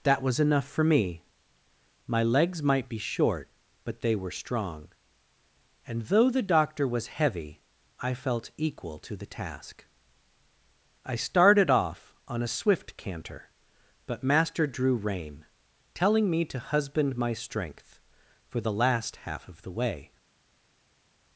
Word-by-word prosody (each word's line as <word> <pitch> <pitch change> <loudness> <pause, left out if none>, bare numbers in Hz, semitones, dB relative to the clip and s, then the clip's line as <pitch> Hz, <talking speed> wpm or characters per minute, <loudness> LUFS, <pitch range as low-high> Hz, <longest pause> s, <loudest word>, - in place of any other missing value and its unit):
That 135 -2 +4
was 130 0 +1
enough 150 -3 +4
for 145 +3 -1
me; 105 - +3 0.9
my 115 -1 +1
legs 150 +8 +2
might 135 -3 +2
be 115 - -5
short 105 - -1 0.3
but - - -8
they 115 -1 +2
were 95 -3 -5
strong, 95 -11 -5 1.0
and 115 0 -5
though 225 - +5
the 260 +1 +1
doctor 155 - +3
was 120 +4 -4
heavy 85 - -1 0.4
I 125 0 -2
felt 125 -3 -3
equal 135 - -4
to - - -10
the - - -11
task. - - -10 1.2
I 130 - -3
started 195 - +6
off - - +1
on 120 0 -3
a 120 -1 -2
swift 200 +2 +1
canter 85 -6 -10 0.5
but - - -6
Master 160 +3 +3
drew 130 -1 +1
rein, 90 -9 -5 0.5
telling 210 +2 +3
me 165 0 +1
to 130 - -7
husband 140 -1 -1
my 120 -1 0
strength - - -8 0.5
for 120 - -4
the 110 -1 -1
last 120 +1 +1
half - - -9
of 85 - -19
the 95 - -9
way. 110 - -4
125 Hz, 140 wpm, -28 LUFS, 110-155 Hz, 1.2 s, started